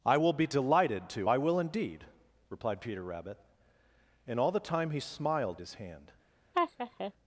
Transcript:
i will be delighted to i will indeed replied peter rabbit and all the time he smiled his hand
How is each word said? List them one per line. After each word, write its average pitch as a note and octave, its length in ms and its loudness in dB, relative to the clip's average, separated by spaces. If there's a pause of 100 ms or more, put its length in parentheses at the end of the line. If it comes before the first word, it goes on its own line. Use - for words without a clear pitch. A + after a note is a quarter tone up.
i B2+ 120 6
will E3 160 6
be D#3 140 2
delighted C#3 640 2
to G2+ 200 0
i A#2+ 100 6
will E3 220 2
indeed D#3+ 460 -4 (440)
replied G2+ 320 -4
peter G2 220 -6
rabbit F2+ 340 -10 (880)
and A#2 140 -2
all C#3+ 120 4
the G3+ 80 -2
time E3 320 -2
he D3 80 -2
smiled C#3 600 -4
his E2+ 140 -14
hand D#2+ 380 -14 (1160)